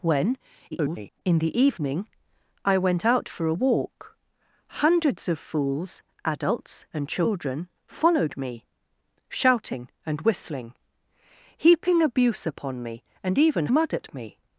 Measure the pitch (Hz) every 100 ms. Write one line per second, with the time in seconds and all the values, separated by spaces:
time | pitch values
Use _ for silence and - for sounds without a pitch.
0 | 165 143 180 262 _ _ _ 156 143 165
1 | 104 _ 185 170 160 233 269 - 143 147
2 | 214 _ _ _ _ _ - 190 180 180
3 | 226 254 - - 160 170 262 175 - _
4 | - _ _ _ _ _ _ - 302 349
5 | 311 185 - 160 - 156 139 139 180 -
6 | _ _ - 151 147 214 - - - 156
7 | 143 - 196 196 139 135 180 _ _ -
8 | 330 320 156 - 131 120 _ _ _ _
9 | _ _ _ - 262 240 - 127 127 _
10 | - 151 180 196 - 139 117 - _ _
11 | _ _ _ _ _ _ 330 339 - 339
12 | 311 247 247 - 160 - 135 127 120 113
13 | _ _ 185 185 320 202 147 269 320 -
14 | - 139 113 _ _